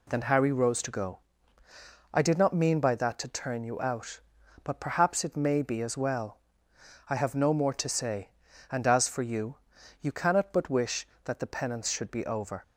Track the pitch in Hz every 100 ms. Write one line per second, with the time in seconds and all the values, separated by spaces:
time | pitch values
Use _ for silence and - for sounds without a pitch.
0 | - 123 120 135 139 131 123 120 - 113
1 | 95 92 _ _ _ _ - - - -
2 | _ - 151 165 196 170 165 160 135 117
3 | 120 - 123 - 131 120 117 113 131 117
4 | - - _ _ - - - - 147 -
5 | 175 - 165 147 147 147 135 113 117 135
6 | 135 127 107 - _ _ _ _ - -
7 | - 127 135 139 143 156 139 131 131 -
8 | 123 101 - _ _ - - 131 123 127
9 | - - 120 113 110 135 _ _ - _
10 | 151 - 175 190 196 185 - 131 120 -
11 | - _ - 120 127 - 127 120 - -
12 | 113 117 - 110 101 95 -